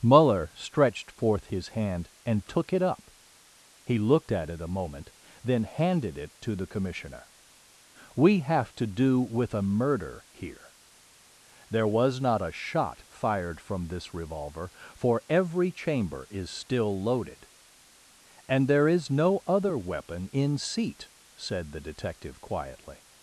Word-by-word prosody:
Muller 140 +4 +8
stretched - - +1
forth 110 -4 +1
his 95 -3 -6
hand 95 -6 -3 0.2
and 105 -5 0
took 170 +1 -2
it 185 - +3
up. 185 0 -1 0.7
He 120 -2 +1
looked 140 +7 +4
at 90 -8 -1
it 85 0 -9
a 85 - -7
moment, 90 -6 -6 0.3
then 125 -1 +2
handed 165 - 0
it - - -10
to 110 -3 -3
the 95 -1 -6
commissioner. 95 -5 -7 0.9
"We 180 +10 +7
have 155 - 0
to 120 - -2
do 130 +5 +3
with 120 -2 -1
a 105 - 0
murder 115 +8 0
here. - - -14 1.0
There 110 0 +2
was 125 +5 +3
not 120 -6 +2
a - - -3
shot - - -3
fired 90 -7 -3
from 90 -4 -6
this 90 -1 -9
revolver, 80 -4 -9 0.2
for 120 -2 +2
every 180 +2 +3
chamber 105 - -3
is 95 -4 -8
still 105 0 -1
loaded. 120 +1 -2 1.0
And 135 0 +4
there 145 +1 +6
is 170 -3 +3
no 175 +8 +3
other 195 +1 +3
weapon 90 0 -7
in 140 +1 +1
seat," 225 - -4 0.3
said 80 -5 -6
the 80 - -9
detective 70 - -10
quietly. 65 -2 -9
115 Hz, 145 wpm, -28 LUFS, 95-145 Hz, 1.0 s, Muller